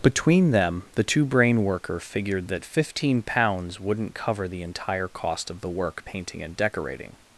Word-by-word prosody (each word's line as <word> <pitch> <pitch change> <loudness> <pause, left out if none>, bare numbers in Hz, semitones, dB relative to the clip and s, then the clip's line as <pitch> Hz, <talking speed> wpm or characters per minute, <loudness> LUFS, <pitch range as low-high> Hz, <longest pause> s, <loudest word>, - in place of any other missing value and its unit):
Between 165 +6 +6
them 90 - +3
the 110 - +3
two 150 +8 +3
brain 120 -4 +5
worker 90 -3 -2
figured 95 0 -3
that 90 -2 -5
fifteen 145 -5 +1
pounds 95 -7 0
wouldn't 105 +2 -3
cover 105 -5 -2
the 90 -1 -9
entire 90 +2 -4
cost 90 - -5
of 90 - -14
the 90 - -6
work 90 -2 -4
painting 95 -3 -9
and 80 +3 -10
decorating. 105 +3 -3
95 Hz, 170 wpm, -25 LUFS, 90-115 Hz, -, Between